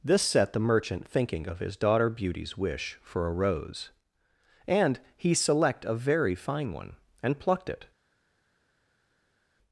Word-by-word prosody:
This 190 +7 +5
set 100 0 +4
the 115 - 0
merchant 110 -5 +1
thinking 120 - -2
of 85 - -8
his 100 - -6
daughter 110 +3 +4
Beauty's 100 -7 -6
wish - - -4
for 85 -2 -3
a - - -2
rose: 95 -1 -2 0.8
and 180 - +3 0.2
he 175 -1 +1
select 155 -4 +3
a 110 - -1
very 125 - +1
fine 135 +9 -5
one - - -13 0.3
and 140 0 -1
plucked 185 0 0
it. - - -8
115 Hz, 140 wpm, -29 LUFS, 95-150 Hz, 0.8 s, This